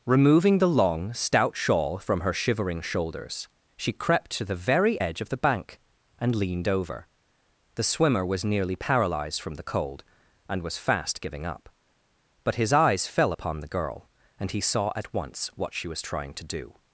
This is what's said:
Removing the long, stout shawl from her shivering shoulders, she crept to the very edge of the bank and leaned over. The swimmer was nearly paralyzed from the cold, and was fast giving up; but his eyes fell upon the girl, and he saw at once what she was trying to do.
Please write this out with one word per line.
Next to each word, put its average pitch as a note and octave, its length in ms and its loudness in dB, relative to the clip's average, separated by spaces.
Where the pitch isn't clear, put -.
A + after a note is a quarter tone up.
Removing D3+ 520 6
the F#3 100 4
long, G2 460 2
stout A#2 420 2
shawl E2+ 440 0
from F#2+ 220 0
her F#2 120 0
shivering F#2 480 -2
shoulders, E2 680 -6
she - 160 -4
crept - 380 0
to - 140 -6
the F#2+ 100 -2
very D#3+ 440 2
edge E2 240 -4
of - 80 -6
the C3 80 -4
bank - 440 -2
and A#2+ 160 2
leaned F2+ 320 0
over. F#2 400 -2
The A2+ 80 -4
swimmer A#2+ 420 2
was F#2 200 -2
nearly G2 320 0
paralyzed F2 680 -2
from E2 140 -8
the D2 80 -12
cold, C#2+ 420 -4
and F#2+ 120 -2
was E2 140 -6
fast - 460 -2
giving D#2+ 240 -8
up; - 240 -10
but A2 120 0
his A2+ 180 2
eyes C#3+ 320 4
fell C3 260 0
upon D#2+ 300 -4
the D2+ 120 -12
girl, D#2 380 -4
and G2 140 -4
he G#2 100 -2
saw G#2 360 0
at - 180 -8
once D#2+ 400 -6
what F#2 180 -6
she - 140 -8
was D#2+ 160 -6
trying C#2+ 320 -6
to - 100 -12
do. D2 300 -8